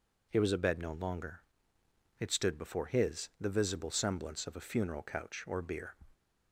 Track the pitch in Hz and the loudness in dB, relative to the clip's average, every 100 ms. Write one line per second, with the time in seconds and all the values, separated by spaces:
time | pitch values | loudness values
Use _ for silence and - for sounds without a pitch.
0 | _ _ _ 113 104 95 95 85 82 80 | _ _ _ 4 6 4 4 2 -2 -2
1 | 92 87 80 90 _ _ _ _ _ _ | -2 -2 -6 -10 _ _ _ _ _ _
2 | _ _ 110 - 101 76 - 90 76 123 | _ _ -2 2 2 0 -4 -4 2 2
3 | 87 76 - _ 104 104 101 92 80 - | 2 0 -10 _ 0 2 2 0 -2 0
4 | 107 92 78 76 - 87 - 123 92 76 | 2 0 -4 -6 -6 -8 0 2 2 -2
5 | - 78 - - - 92 85 80 - - | -4 -6 -6 -10 -4 -4 -2 -6 -6 -14
6 | - - _ _ _ | -20 -20 _ _ _